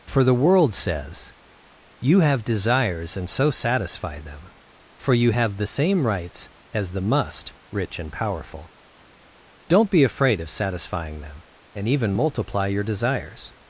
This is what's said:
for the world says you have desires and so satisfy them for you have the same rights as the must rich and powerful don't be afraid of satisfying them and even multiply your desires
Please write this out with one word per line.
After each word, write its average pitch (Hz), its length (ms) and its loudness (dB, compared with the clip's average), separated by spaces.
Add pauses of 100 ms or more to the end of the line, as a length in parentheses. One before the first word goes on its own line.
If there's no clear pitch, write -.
for 135 160 4
the 127 100 6
world 151 400 4
says 76 600 -4 (640)
you 156 200 4
have 143 240 2
desires 107 720 0
and 92 140 -4
so 143 220 2
satisfy 98 680 -2
them 73 320 -16 (460)
for - 160 0
you 120 180 4
have 110 280 0
the 101 100 -2
same 160 420 0
rights 90 420 -4 (220)
as 98 220 -2
the 95 80 -2
must 107 520 -2 (180)
rich 98 280 -4
and 80 140 -8
powerful 87 580 -6 (960)
don't 202 240 4
be 165 120 6
afraid 123 360 2
of 82 100 -6
satisfying 85 720 -4
them 73 220 -14 (320)
and 101 120 -4
even 120 280 0
multiply 104 540 0
your 101 160 0
desires 107 720 -4 (160)